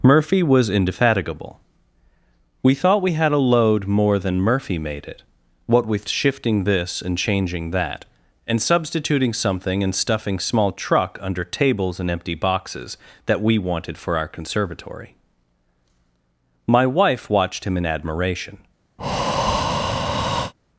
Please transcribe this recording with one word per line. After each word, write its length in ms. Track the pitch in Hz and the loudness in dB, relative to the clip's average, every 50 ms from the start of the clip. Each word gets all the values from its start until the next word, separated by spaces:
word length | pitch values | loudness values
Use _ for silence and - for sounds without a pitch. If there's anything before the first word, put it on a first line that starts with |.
| - | 8
Murphy 380 | 127 139 156 147 - 196 190 | 8 6 6 4 2 0 2
was 260 | 175 147 131 131 120 | 4 4 4 4 4
indefatigable. 920 | 110 92 101 92 90 92 - 123 117 110 101 85 85 78 73 - - - _ _ _ _ _ _ _ _ _ _ _ _ _ _ _ _ _ _ _ _ _ | 2 2 2 2 0 0 2 2 2 4 2 -2 -4 -8 -10 -12 -16 -18 _ _ _ _ _ _ _ _ _ _ _ _ _ _ _ _ _ _ _ _ _
We 120 | - 131 135 | 2 2 2
thought 280 | - - 180 202 208 | 4 4 2 2 4
we 100 | 185 185 | 2 0
had 200 | 165 156 160 151 | 0 2 2 2
a 60 | 147 147 | 4 4
load 480 | 135 127 123 120 117 110 107 107 98 | 4 4 4 6 6 4 4 2 0
more 320 | 98 101 104 104 104 101 98 | 0 2 2 4 4 2 2
than 220 | 92 95 90 92 | 2 0 0 2
Murphy 380 | 95 107 123 135 - - 92 82 | 2 2 2 0 -2 -4 -4 -4
made 260 | 78 76 73 71 - | -4 -6 -8 -8 -10
it, 200 | - - - _ _ _ _ _ _ _ _ _ | -14 -16 -16 _ _ _ _ _ _ _ _ _
what 200 | - 117 123 117 | 4 4 4 4
with 240 | 110 107 101 - - | 2 -2 -4 -2 -6
shifting 580 | - - - 139 135 - - 117 110 101 92 | -6 0 0 0 0 0 -2 0 0 2 2
this 360 | 101 101 90 87 87 - - | 2 0 0 0 -4 -8 -8
and 160 | 90 92 90 | -4 -4 -4
changing 540 | 87 - - 101 98 95 85 90 85 82 82 | -2 -2 0 0 0 0 -2 -4 -6 -6 -2
that, 340 | 85 92 85 73 - - - _ _ _ _ _ _ _ _ | -2 -2 -2 -2 -6 -10 -14 _ _ _ _ _ _ _ _
and 160 | - 113 113 | -4 -2 -2
substituting 680 | - - 170 175 160 - - 160 147 - 151 135 131 123 | 2 2 0 0 0 -4 -6 -6 -2 0 0 0 0 0
something 500 | 113 - - 107 92 92 - 95 92 98 | -2 -2 -2 -2 -2 0 -2 -2 -2 0
and 140 | 98 95 92 | 0 -2 -2
stuffing 420 | - - - 113 107 - 104 98 90 | -2 -2 -2 -2 -2 -2 -4 -4 -4
small 340 | - - - 113 104 98 | -4 0 0 2 2 0
truck 460 | 90 - - - 170 139 95 92 _ - | -2 -6 -4 0 0 0 0 -2 _ -8
under 240 | - 95 92 87 87 | -6 -4 -4 -4 -4
tables 520 | - - - 151 135 120 98 95 92 87 - | -6 -2 0 0 0 2 0 -2 -4 -2 -4
and 120 | 92 87 | -4 -4
empty 240 | 87 82 - 87 85 | -4 -4 -4 -8 -6
boxes 640 | 80 95 95 92 92 - - - - 60 - - _ - - - _ _ | -2 -2 -2 -2 -2 -4 -8 -12 -12 -12 -12 -16 _ -20 -20 -20 _ _
that 160 | - 107 87 | -2 0 2
we 180 | 107 110 113 107 | 2 2 2 2
wanted 380 | 90 90 87 82 82 - 80 | 0 -2 -4 -4 -4 -8 -12
for 220 | - - 95 85 80 | -8 -4 -2 -2 -2
our 100 | 80 80 | -2 -4
conservatory. 880 | - - - - - 107 104 85 85 - - - - - - - _ _ _ _ _ _ _ _ _ _ _ _ _ _ _ _ _ _ _ _ _ _ _ _ _ _ _ _ _ _ _ | -8 -12 -10 -4 -4 -4 -4 -4 -6 -12 -14 -14 -14 -14 -16 -18 _ _ _ _ _ _ _ _ _ _ _ _ _ _ _ _ _ _ _ _ _ _ _ _ _ _ _ _ _ _ _
My 200 | - 117 123 131 | 2 4 4 4
wife 440 | 131 131 170 202 180 131 120 - - | 4 2 2 2 2 2 -2 -2 0
watched 340 | 104 101 92 92 - - - | 2 2 2 0 -4 -6 -4
him 140 | 104 92 90 | -2 -2 0
in 80 | 87 | 0
admiration. 800 | 82 80 76 76 80 78 85 90 92 90 - - - - - - _ _ _ _ _ _ - - - - - - - - - - - - - - - - - - - - - - - - - - - - - - - _ _ _ _ _ | -2 -2 -4 -4 -6 -4 -2 -2 -2 -2 -4 -8 -12 -16 -20 -20 _ _ _ _ _ _ -10 -8 -6 -4 -4 -4 -4 -2 -2 -2 0 -2 0 -2 -2 -2 -2 -2 -4 -4 -4 -4 -4 -4 -4 -2 -2 -2 -4 -6 -6 _ _ _ _ _